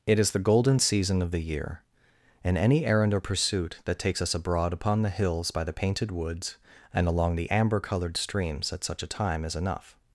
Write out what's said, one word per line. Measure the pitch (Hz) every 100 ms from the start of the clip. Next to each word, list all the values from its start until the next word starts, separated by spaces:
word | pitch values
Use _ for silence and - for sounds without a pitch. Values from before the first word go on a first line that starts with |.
It | - 107
is | 101
the | 98
golden | 98 110 127 131
season | - 104 92 95
of | 87
the | 85
year, | 80 76 - 82 _ _ _ _ _ _
and | 90 90
any | 107 147
errand | 127 107 107
or | 101
pursuit | - 95 - 98 82 -
that | - 90
takes | 98 -
us | 87
abroad | 85 85 87 87
upon | 85 107 104
the | 107
hills | 92 95 82 87
by | 82
the | 80
painted | - 95 98 110
woods | 87 80 85 - - - - -
and | 92 87
along | 85 85 85
the | 82
amber | 104 110 107
colored | - 95 87
streams | 80 - 101 85 71 -
at | -
such | - 85
a | 85
time | - 101 80
is | 80 80
enough. | 92 - - - _